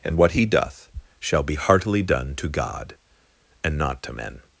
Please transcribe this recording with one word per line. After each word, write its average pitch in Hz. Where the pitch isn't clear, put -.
and 82
what 85
he 85
doth -
shall -
be 73
heartily 95
done 67
to -
God, -
and 76
not 69
to 60
men. 57